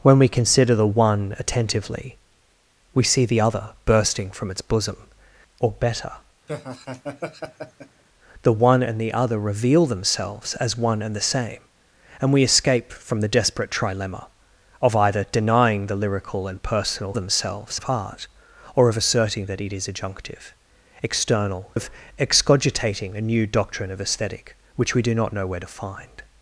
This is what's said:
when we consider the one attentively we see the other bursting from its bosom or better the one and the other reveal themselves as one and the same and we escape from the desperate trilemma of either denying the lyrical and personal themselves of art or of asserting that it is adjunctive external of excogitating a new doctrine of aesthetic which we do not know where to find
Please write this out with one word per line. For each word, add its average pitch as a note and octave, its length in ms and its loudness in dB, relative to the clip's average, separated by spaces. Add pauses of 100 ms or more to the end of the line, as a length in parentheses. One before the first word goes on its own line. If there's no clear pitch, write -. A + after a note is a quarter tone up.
when C3+ 160 8
we C3+ 100 8
consider B2 460 4
the G#2+ 140 4
one G#2 500 2
attentively - 800 -4 (760)
we B2+ 120 2
see B2 240 2
the A2+ 120 2
other G#2+ 340 0 (120)
bursting G#2 460 2
from G2+ 180 -8
its F#2 120 -8
bosom G#2+ 360 -2 (640)
or A2+ 140 0
better - 380 -4 (2250)
the A#2+ 120 4
one B2 280 4
and A2+ 160 -4
the A2+ 140 -2
other A#2 260 0
reveal A#2 480 2
themselves G#2 680 -4
as A#2 240 -4
one A2+ 240 0
and G#2+ 120 -6
the G2+ 60 -6
same A#2+ 400 -4 (640)
and C3+ 100 2
we C#3 100 6
escape B2 480 2
from - 300 -6
the G#2+ 80 0
desperate G#2+ 420 0
trilemma F#2+ 580 -6 (520)
of A#2 160 2
either G#2 340 4
denying A2 580 2
the G2+ 80 -4
lyrical G2 520 -4
and F#2+ 140 -10
personal G2+ 500 -4
themselves G2+ 680 -6
of - 120 -6
art A2+ 400 -6 (480)
or B2 140 6
of G#2+ 80 -2
asserting A2 480 0
that G2 160 -8
it G2 100 -6
is F#2+ 160 -6
adjunctive - 640 -12 (500)
external G2+ 720 -2
of - 160 -4 (300)
excogitating B2 1000 2
a A2 100 -4
new A2+ 200 2
doctrine G#2 420 -2
of F#2+ 100 -10
aesthetic - 600 -6 (160)
which - 180 0
we B2 80 2
do A2+ 140 0
not A2+ 180 -2
know G2 140 -4
where F2+ 140 -6
to F#2+ 60 -14
find - 560 -14 (200)